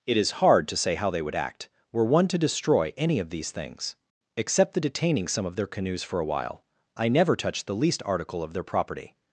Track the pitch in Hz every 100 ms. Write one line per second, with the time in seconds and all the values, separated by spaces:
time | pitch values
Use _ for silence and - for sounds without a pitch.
0 | - 110 98 - 180 107 78 - - 85
1 | 101 87 76 80 65 - - _ _ 117
2 | 113 156 185 175 156 - - 127 78 -
3 | 165 139 82 82 76 - 71 - - -
4 | _ _ _ - 113 - - 185 151 -
5 | 170 139 87 - 92 92 98 - 95 90
6 | - 92 76 71 60 - _ _ _ -
7 | 117 135 175 120 98 - - 101 160 -
8 | - 90 80 90 80 90 85 98 - 71
9 | - _ _